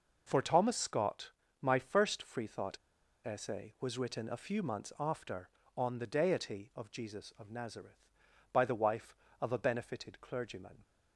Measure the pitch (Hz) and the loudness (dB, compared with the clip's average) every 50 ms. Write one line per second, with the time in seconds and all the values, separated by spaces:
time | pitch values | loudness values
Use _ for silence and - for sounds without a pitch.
0 | _ _ _ _ _ - - 139 - - 151 170 202 247 - - - - - 123 | _ _ _ _ _ 2 2 2 2 6 6 6 6 6 0 -2 -4 0 2 2
1 | 107 101 - - - - _ _ _ _ _ _ - 135 131 131 - - - 202 | 2 2 0 -4 -16 -18 _ _ _ _ _ _ 2 4 4 4 2 4 4 4
2 | 208 208 - - - - - 135 113 104 - - 101 95 - - _ _ _ _ | 4 4 0 -6 -8 -8 -6 -6 -6 -4 -4 -4 -4 -4 -4 -10 _ _ _ _
3 | _ _ _ _ _ 113 107 98 - - 107 98 104 110 - _ - 127 113 123 | _ _ _ _ _ -6 -6 -6 -6 -6 -6 -6 -8 -12 -10 _ -6 -4 -2 -2
4 | 127 117 - 120 110 113 117 - - - 196 214 196 131 107 101 - - - - | -4 -2 -2 -6 -4 -4 -6 -6 -4 -2 -2 -2 0 0 -2 -4 -6 -10 -6 -4
5 | 147 156 156 - - - 107 92 90 - _ _ _ _ _ - 127 120 123 120 | -2 -2 -2 -2 -4 -6 -6 -6 -8 -12 _ _ _ _ _ -2 -2 -2 -2 -4
6 | 120 110 143 147 160 185 170 120 - - 110 98 101 - _ 127 113 104 - - | -6 0 2 2 4 4 2 0 0 -6 -8 -10 -10 -12 _ -12 -12 -10 -8 -8
7 | 117 107 107 101 - - - - 113 101 113 120 120 113 - 104 - - - _ | -8 -6 -8 -10 -12 -12 -18 -18 -16 -12 -8 -8 -8 -8 -10 -12 -14 -16 -20 _
8 | _ _ _ _ _ _ _ - _ _ - 131 127 127 123 104 110 107 110 113 | _ _ _ _ _ _ _ -20 _ _ 6 6 6 6 4 4 4 4 4 2
9 | - - - _ _ _ - _ 139 113 123 113 - 131 117 120 113 - 127 - | -6 -14 -20 _ _ _ -6 _ -2 0 0 2 2 2 2 2 -4 -6 -10 -10
10 | - - 95 - - - 135 123 120 104 - 92 92 - - - - _ _ _ | -10 -14 -16 -18 -12 -6 -6 -6 -6 -6 -8 -12 -12 -14 -18 -20 -20 _ _ _
11 | _ _ _ | _ _ _